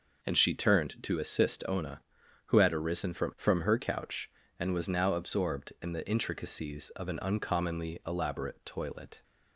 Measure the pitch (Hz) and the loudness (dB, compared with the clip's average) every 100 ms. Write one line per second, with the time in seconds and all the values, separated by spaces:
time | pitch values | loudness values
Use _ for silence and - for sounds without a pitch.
0 | _ _ - 87 - - - 98 78 - | _ _ -2 2 2 2 4 4 2 -6
1 | - 82 78 - 101 - - 95 76 71 | -4 -2 0 2 2 2 -2 -2 -4 -8
2 | _ _ _ _ _ 110 92 82 80 85 | _ _ _ _ _ 6 6 4 0 0
3 | 95 82 80 - - 90 85 120 - - | -2 -2 -4 0 2 2 2 2 0 -4
4 | - - - _ _ _ 92 87 87 90 | -4 -10 -10 _ _ _ -2 0 0 2
5 | 95 87 85 104 87 71 - - 87 85 | 2 2 0 0 0 -2 -8 -8 -6 -4
6 | - 110 - 85 - - 76 73 - - | -2 -2 -2 -4 -4 -4 -4 -4 -6 -6
7 | 87 82 92 104 - 87 87 82 82 85 | -4 -2 0 0 2 0 2 -2 -4 -6
8 | - 87 78 73 69 - - - 73 71 | -4 -2 -2 -2 -6 -8 -10 -6 -6 -8
9 | 71 - _ _ _ | -14 -18 _ _ _